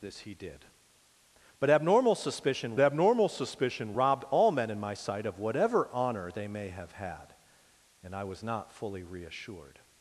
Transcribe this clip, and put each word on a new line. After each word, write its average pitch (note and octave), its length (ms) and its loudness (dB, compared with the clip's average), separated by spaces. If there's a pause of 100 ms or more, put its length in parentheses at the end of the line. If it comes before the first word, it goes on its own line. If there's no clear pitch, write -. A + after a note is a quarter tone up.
This G2+ 180 -12
he G#2 160 -14
did. E2 300 -14 (920)
But C#3 100 4
abnormal F#3 460 6
suspicion B2 640 -2
abnormal F3 500 4
suspicion A#2+ 640 -4
robbed C3 360 2
all F#3 220 6
men A#2 180 0
in G#2 80 -6
my G#2 160 -4
sight G#2+ 320 -4
of F#2+ 120 -6
whatever D#3 500 2
honor A#2+ 420 -2
they G#2 160 -8
may G#2 220 -8
have F2+ 240 -12
had, F2+ 420 -12 (680)
and F#2 120 -12
I G2 100 -6
was F#2+ 180 -10
not A2+ 280 -6
fully G2 320 -10
reassured. E2+ 760 -14 (200)